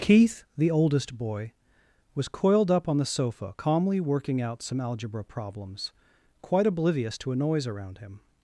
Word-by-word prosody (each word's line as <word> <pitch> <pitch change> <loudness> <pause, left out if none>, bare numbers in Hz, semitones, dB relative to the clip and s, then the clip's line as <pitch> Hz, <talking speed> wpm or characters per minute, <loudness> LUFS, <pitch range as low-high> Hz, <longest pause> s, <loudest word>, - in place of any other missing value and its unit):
Keith, 225 +2 +7
the 160 +3 +3
oldest 145 -5 +2
boy, 110 -2 -6 0.6
was 140 -2 -2
coiled 200 0 +4
up 180 -2 +2
on 150 - +2
the 145 - +2
sofa 115 -7 -3
calmly 180 +5 +2
working 140 -4 -1
out 115 -1 -5
some 130 +1 -4
algebra 115 -3 -6
problems, 100 -1 -9 0.5
quite 185 +3 +2
oblivious 165 - +1
to 130 - -5
a - - -2
noise 150 -1 0
around 100 -3 -9
him. 100 -2 -17
135 Hz, 165 wpm, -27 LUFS, 110-165 Hz, 0.6 s, Keith